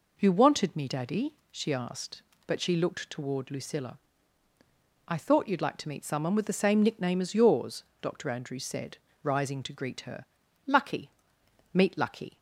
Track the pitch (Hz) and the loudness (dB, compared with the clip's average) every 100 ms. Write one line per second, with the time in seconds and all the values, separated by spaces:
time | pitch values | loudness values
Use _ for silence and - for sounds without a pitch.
0 | _ _ 196 180 269 196 185 160 135 139 | _ _ 4 8 6 6 0 -2 -4 -4
1 | 123 165 285 _ _ - - 131 123 - | -4 -4 -4 _ _ -8 -4 -4 -4 -10
2 | - - _ _ - 151 - 170 170 - | -12 -14 _ _ -6 -4 0 0 0 -2
3 | - - 139 139 131 139 - 151 123 - | -12 -8 -4 -4 -6 -10 -6 -8 -8 -14
4 | _ _ _ _ _ _ _ _ _ _ | _ _ _ _ _ _ _ _ _ _
5 | - 165 - 294 - 175 151 - 156 139 | -8 -8 4 2 4 -2 -2 -4 -10 -10
6 | - 151 160 208 208 - 202 214 214 - | -4 -2 0 0 -2 0 2 4 4 2
7 | 180 185 180 208 233 135 113 - _ _ | -2 0 0 6 6 6 0 -12 _ _
8 | - - 147 123 127 131 - 131 127 - | -8 -6 -6 -6 -8 -10 -6 -8 -8 -14
9 | _ _ 147 139 139 139 127 139 131 - | _ _ -2 0 -2 -6 -10 -8 -8 -8
10 | - 101 - _ _ _ - 277 - - | -12 -12 -14 _ _ _ 2 2 2 -8
11 | 143 _ _ _ _ _ _ 180 185 - | -8 _ _ _ _ _ _ 4 4 2
12 | 123 - - _ | -4 -4 -14 _